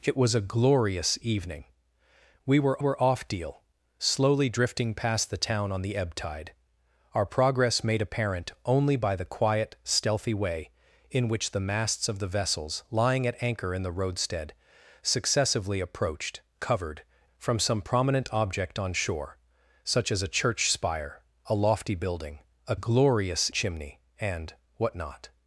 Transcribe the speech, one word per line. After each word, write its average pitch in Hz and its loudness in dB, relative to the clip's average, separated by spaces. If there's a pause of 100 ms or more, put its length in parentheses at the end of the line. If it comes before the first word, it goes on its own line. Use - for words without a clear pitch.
It 143 0
was 120 4
a 120 4
glorious 113 2
evening. 87 -4 (840)
We 139 6
were 139 2
were 139 0
off 127 2
Deal, 82 -6 (360)
slowly 139 2
drifting 117 0
past 113 -2
the 101 -4
town 104 -2
on 95 -2
the 98 -4
ebb 87 -4
tide; 78 -10 (640)
our 107 2
progress 127 2
made 110 2
apparent 98 -2 (140)
only 139 4
by 101 0
the 90 -8
quiet, 107 2
stealthy - 0
way 87 -4 (380)
in 123 0
which 110 -2
the 101 -2
masts 104 -2
of 98 -6
the 98 -2
vessels 90 -4
lying 123 2
at 120 -4
anchor 113 -2
in 92 -2
the 92 -4
roadstead 90 -4 (500)
successively 107 0
approached, - -4 (180)
covered, 90 -2 (340)
from 117 0
some 104 0
prominent 131 2
object 98 -2
on 95 -4
shore, 78 -4 (440)
such - 0
as 98 0
a 98 -2
church - 0
spire, 78 -4 (240)
a 117 2
lofty 101 2
building, 82 -6 (300)
a 110 -2
glorious 113 2
chimney, 80 -6 (200)
and 87 -6 (240)
what - -2
not. 80 -12 (160)